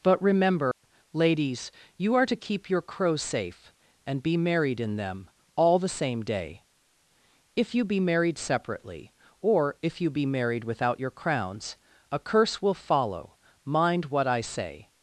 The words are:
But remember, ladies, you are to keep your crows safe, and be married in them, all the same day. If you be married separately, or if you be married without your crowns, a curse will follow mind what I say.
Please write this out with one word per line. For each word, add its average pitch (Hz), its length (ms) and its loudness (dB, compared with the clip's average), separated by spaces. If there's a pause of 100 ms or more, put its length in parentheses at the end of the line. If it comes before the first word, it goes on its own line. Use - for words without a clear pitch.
But 185 180 4
remember, 185 640 2 (260)
ladies, 156 580 0 (260)
you 214 180 2
are 254 100 6
to 247 100 0
keep 208 340 -6
your 180 120 2
crows 165 400 0
safe, - 520 -6 (320)
and 139 180 -4
be 165 120 2
married 165 440 2
in 110 160 -2
them, 95 340 -6 (260)
all 170 220 6
the 180 120 0
same 120 340 -4
day. 92 400 -6 (920)
If - 180 -2
you 240 100 0
be 196 160 0
married 170 380 2
separately, - 760 -6 (300)
or 170 400 2
if 160 180 -4
you 170 100 0
be 139 160 -2
married 120 380 -2
without 120 380 -2
your 131 100 -4
crowns, 110 640 -4 (360)
a 143 60 -4
curse - 440 0
will 196 120 2
follow 113 600 -2 (300)
mind 165 420 2
what 135 200 0
I 123 140 0
say. 90 480 -10 (140)